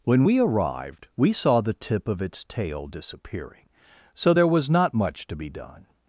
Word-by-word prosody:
When 125 +2 +4
we 240 - +4
arrived 245 - -2
we - - +3
saw 120 - +2
the 110 0 -3
tip 110 -1 -5
of 105 -4 -3
its 95 -2 -7
tail 75 -3 -7
disappearing, 70 - -13 0.5
so 170 - +3
there 170 0 +5
was 165 -4 +2
not 175 -2 +3
much 105 -5 -3
to - - -9
be 75 -1 -10
done. - - -17
120 Hz, 185 wpm, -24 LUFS, -, 0.5 s, there